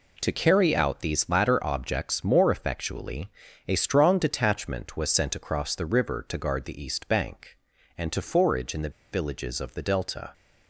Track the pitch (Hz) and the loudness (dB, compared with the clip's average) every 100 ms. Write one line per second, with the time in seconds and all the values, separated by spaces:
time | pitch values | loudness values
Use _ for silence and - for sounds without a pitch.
0 | _ - - - 160 190 175 - 73 - | _ -4 -4 2 4 4 4 2 0 0
1 | 80 76 - 87 107 127 76 69 64 67 | -2 0 2 2 4 2 0 -2 -2 -4
2 | - - 95 143 185 95 - 62 - 57 | -2 -2 2 4 4 2 -4 -4 -6 -8
3 | - 67 92 _ - - - 95 - 143 | -6 -8 -8 _ -20 -14 -2 0 4 6
4 | 156 190 170 - 107 - - 60 - - | 6 4 0 2 0 0 -4 -6 -6 -2
5 | 78 - 73 - - 76 73 - 80 120 | 0 2 0 -4 -4 -4 -2 -4 0 0
6 | 120 60 - - 76 67 65 - 67 - | 0 -6 -6 -4 -2 -2 -4 -10 -6 -6
7 | - 110 60 - - _ _ _ _ - | 0 0 0 -10 -20 _ _ _ _ -6
8 | 82 - - 170 180 65 62 78 76 - | -4 -2 0 2 2 0 -4 -4 -6 -8
9 | _ 95 76 69 62 - 65 - 76 98 | _ -4 -4 -4 -6 -6 -6 -6 -2 -2
10 | 92 - - - _ _ | -2 -8 -12 -16 _ _